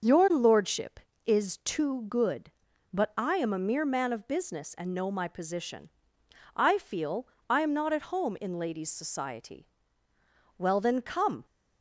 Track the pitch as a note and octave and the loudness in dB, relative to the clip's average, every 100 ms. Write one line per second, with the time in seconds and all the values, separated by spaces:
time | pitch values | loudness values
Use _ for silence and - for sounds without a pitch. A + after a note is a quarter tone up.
0 | A3 D4+ F#4+ D#4 A#3 A3 F#3+ - - - | 6 6 6 6 6 6 4 -6 -6 -14
1 | _ _ - G#3+ G3 - - - D4 C4 | _ _ 2 2 2 -4 -4 0 0 -2
2 | G#3+ A#3+ G#3+ B2+ - _ _ _ _ F3+ | -2 0 0 -2 -10 _ _ _ _ -2
3 | G#3 - B3 F#4 A#3 F#3+ F#3+ C4 D4+ B3+ | -2 -2 -2 0 0 0 0 0 0 0
4 | B3+ A3+ - D#4 - D#3+ - - F3+ F3+ | -2 -4 -4 -4 -4 -8 -10 -8 -6 -4
5 | F#3+ G3 F3 - D#3+ F3 - G2 D2 _ | -4 -4 -6 -8 -8 -6 -8 -12 -18 _
6 | _ _ _ - - - C4+ G4 - F3+ | _ _ _ -20 -12 0 2 2 -2 -6
7 | D3 F#3+ - _ _ C4 D#4 D4 D#4 D#4 | -4 -4 -8 _ _ 0 2 0 0 -2
8 | - F#4 D#4 F#3+ G3 F3 E3+ D#3+ D#3 - | -2 -2 -2 -4 -6 -4 -4 -4 -6 -6
9 | E3 - C#3 A#2 - - - _ _ _ | -6 -6 -6 -8 -14 -20 -20 _ _ _
10 | _ _ _ _ _ _ F3+ G3 A3+ B3+ | _ _ _ _ _ _ 2 4 2 0
11 | A#3+ E4+ G4+ C3+ - _ _ _ | -2 0 0 0 -10 _ _ _